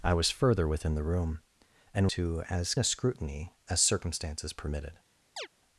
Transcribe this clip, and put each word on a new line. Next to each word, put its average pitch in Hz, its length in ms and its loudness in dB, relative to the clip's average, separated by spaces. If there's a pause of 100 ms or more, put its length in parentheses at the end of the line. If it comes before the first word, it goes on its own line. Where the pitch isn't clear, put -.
I 90 100 4
was 85 180 2
further 104 360 4
within 78 280 0
the 76 80 -2
room, 80 380 0 (520)
and 98 160 4
to 82 420 0
as 87 280 0
a 120 60 2
scrutiny 80 720 -2 (160)
as 87 100 0
circumstances 82 720 -2
permitted. 73 420 -6 (840)